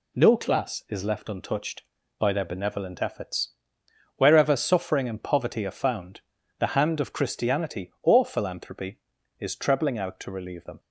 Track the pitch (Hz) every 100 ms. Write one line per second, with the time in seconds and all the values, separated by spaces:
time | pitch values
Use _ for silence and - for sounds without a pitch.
0 | _ - 170 240 - - 95 - _ 101
1 | 101 104 - 98 - 107 - - _ _
2 | _ _ 104 98 90 92 101 104 95 92
3 | 110 - - - - _ _ _ _ _
4 | _ _ 135 156 143 139 - 180 - 143
5 | 127 110 - 139 123 117 95 - 135 110
6 | 87 98 _ _ _ _ 117 139 156 151
7 | 135 - 135 - 120 143 170 - 90 _
8 | 160 226 247 - 101 87 - - 95 110
9 | _ _ _ _ 101 - - 135 151 117
10 | 95 - - 95 92 87 - 80 _